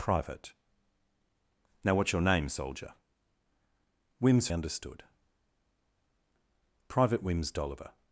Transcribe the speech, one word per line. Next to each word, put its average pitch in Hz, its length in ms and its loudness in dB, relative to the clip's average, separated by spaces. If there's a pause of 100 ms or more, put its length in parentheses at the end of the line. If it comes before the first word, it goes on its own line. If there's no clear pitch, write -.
"Private." - 520 -4 (1300)
"Now, 98 100 2
what's 95 180 2
your 87 120 0
name, 87 260 2
soldier." - 460 -10 (1200)
Wims 123 300 6
understood. - 540 -6 (1800)
"Private 123 340 2
Wims, 85 300 -2
Dolliver." 71 400 -8 (200)